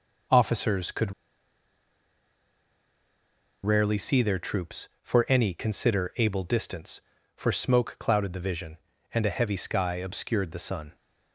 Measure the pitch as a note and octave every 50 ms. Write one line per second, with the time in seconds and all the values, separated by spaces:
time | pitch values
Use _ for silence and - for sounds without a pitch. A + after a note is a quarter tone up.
0 | _ _ _ _ _ _ C3 B2+ A#2 - A#2+ - - A2+ G2+ F#2+ F2+ - - -
1 | A2+ G2 F#2+ _ _ _ _ _ _ _ _ _ _ _ _ _ _ _ _ _
2 | _ _ _ _ _ _ _ _ _ _ _ _ _ _ _ _ _ _ _ _
3 | _ _ _ _ _ _ _ _ _ _ _ _ - G#2 G#2+ G#2+ G#2+ G#2 G#2+ G#2
4 | - - C#3 B2+ A#2 G#2 G2 F2+ - - - G2 E2+ - - - - - _ _
5 | _ - - A#2+ A#2 - C3 B2+ A#2 G2 F2 - - A2 G#2+ - - A#2+ G2+ G2
6 | F2+ F#2 _ - A2+ G#2+ G2 G2 F2+ F2 A#2+ A2 - - - E2+ F2+ - - -
7 | _ _ _ _ _ _ _ - - A#2+ G#2 - - - B2+ B2 A#2 - - _
8 | - - A2 G#2 G2+ F#2+ F2 F2+ F2 F#2+ F2 E2+ F2+ D#2+ D#2+ - _ _ _ _
9 | _ _ - A#2 G#2 G2+ - - A#2+ G#2 G2+ F2+ - - - G2+ F#2 F2+ F2 F2+
10 | F#2 F#2+ G2 - - - A#2 G#2 F#2+ E2+ E2 E2+ - - F#2+ E2 D#2 D2+ - _
11 | _ _ _ _ _ _